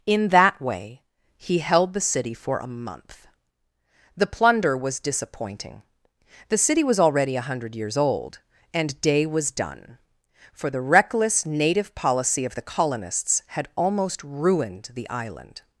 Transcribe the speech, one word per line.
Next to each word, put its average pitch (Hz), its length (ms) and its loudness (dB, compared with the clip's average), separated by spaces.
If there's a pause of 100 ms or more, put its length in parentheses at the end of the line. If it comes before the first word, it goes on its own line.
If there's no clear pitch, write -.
In 208 240 2
that 185 320 6
way 113 420 -8 (340)
he 175 220 -2
held 175 340 -2
the 196 80 -6
city 117 320 -4
for 135 260 -6
a 120 80 -10
month. 120 600 -14 (880)
The 196 120 0
plunder 220 500 2
was 131 220 -4
disappointing. 107 840 -8 (680)
The 220 80 0
city 302 260 2
was 247 160 2
already 139 360 4
a 123 60 -2
hundred 120 340 -8
years 110 220 -4
old, 113 420 0 (340)
and 156 280 -2
day 151 240 4
was 156 260 -2
done; 80 460 -8 (560)
for - 160 -6
the 135 120 -4
reckless 208 640 4
native 160 500 0
policy 127 500 0
of 120 100 -6
the 120 60 -4
colonists - 880 -2
had - 280 -6
almost 190 480 -2
ruined 143 680 -2
the 120 160 -10
island. 107 520 -10 (200)